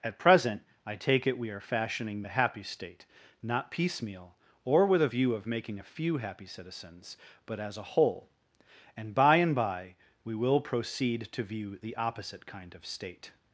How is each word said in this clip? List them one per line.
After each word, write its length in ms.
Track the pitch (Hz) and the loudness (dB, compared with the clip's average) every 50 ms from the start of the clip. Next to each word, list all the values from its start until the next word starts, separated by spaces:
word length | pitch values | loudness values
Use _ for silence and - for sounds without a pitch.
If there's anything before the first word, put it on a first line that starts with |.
| - | -6
At 140 | 190 196 | -8 -8
present, 440 | - - 170 185 175 - 117 104 - _ _ _ _ _ | 4 8 10 10 10 8 2 -4 -4 _ _ _ _ _
I 100 | 107 107 | -10 -10
take 320 | 101 - 139 135 131 131 | -4 2 2 2 4 4
it, 100 | 135 123 | 0 -2
we 120 | 120 120 110 | -2 -6 -6
are 100 | 104 101 | -6 -8
fashioning 640 | - - 120 113 113 113 - - 120 107 104 104 | -6 -2 -2 -2 -2 -2 -4 -6 -6 -6 -6 -6
the 80 | 101 98 | -8 -2
happy 340 | 95 131 123 117 - 107 95 | 0 0 0 0 0 -8 -12
State, 420 | - - - 95 85 87 _ - _ _ - - - _ _ | -12 -12 -12 -12 -14 -14 _ -20 _ _ -20 -20 -20 _ _
not 280 | - 113 120 127 - - | -6 -4 -2 -4 -4 -6
piecemeal, 640 | - - 170 175 - - 120 104 98 90 90 90 _ _ _ _ _ _ _ | -2 -2 -2 -2 -2 -4 -8 -8 -8 -12 -14 -18 _ _ _ _ _ _ _
or 220 | 127 139 165 196 | 2 4 4 6
with 160 | 196 190 170 | 6 6 4
a 60 | 151 | 4
view 280 | 123 113 123 131 127 117 | 2 2 0 2 2 0
of 140 | 104 98 | -2 -4
making 320 | 113 117 113 - - 104 | -6 -6 -6 -6 -8 -10
a 60 | 98 | -10
few 340 | 98 - - - 160 165 165 | -12 -14 -10 -6 -4 -2 -2
happy 300 | 135 113 101 90 - 98 | -2 -4 -8 -10 -12 -16
citizens, 680 | 92 - - 87 92 - - - 85 85 87 87 - - _ - - - _ _ | -16 -14 -14 -14 -14 -16 -16 -16 -18 -18 -20 -18 -18 -20 _ -20 -20 -20 _ _
but 140 | - 110 101 | -10 -8 -6
as 160 | 104 104 95 | -6 -8 -8
a 60 | 104 | -10
whole; 460 | 101 - - 165 156 120 87 - - _ _ _ _ _ _ _ _ _ - - - - _ | -12 0 4 4 4 4 4 -4 -14 _ _ _ _ _ _ _ _ _ -20 -20 -20 -18 _
and 180 | - 110 110 101 | -12 -12 -2 4
by 220 | 131 135 147 156 | 6 8 8 8
and 180 | 170 175 170 147 | 8 6 4 2
by 400 | 127 113 101 92 90 92 92 92 _ _ _ _ _ _ | 2 0 0 -2 -6 -10 -14 -18 _ _ _ _ _ _
we 100 | 113 113 | -8 -4
will 260 | 107 117 127 139 143 | 0 2 4 4 2
proceed 680 | 147 - - 120 110 - - - 135 120 117 113 110 - | 2 0 -2 -2 -2 -4 -4 -2 -2 -2 -2 -2 -6 -8
to 100 | - - | -8 -8
view 360 | 113 95 110 107 104 101 98 - | -8 -6 -6 -8 -8 -8 -10 -10
the 160 | 113 113 113 | -10 -10 -6
opposite 500 | - 113 117 113 - 101 - - 98 - | -4 -6 -6 -6 -8 -12 -12 -14 -16 -16
kind 280 | - - 98 90 87 87 | -16 -16 -14 -14 -16 -18
of 100 | 87 - | -18 -14
State. 460 | - - - 104 92 87 _ - - _ _ _ _ | -14 -12 -10 -12 -12 -12 _ -20 -20 _ _ _ _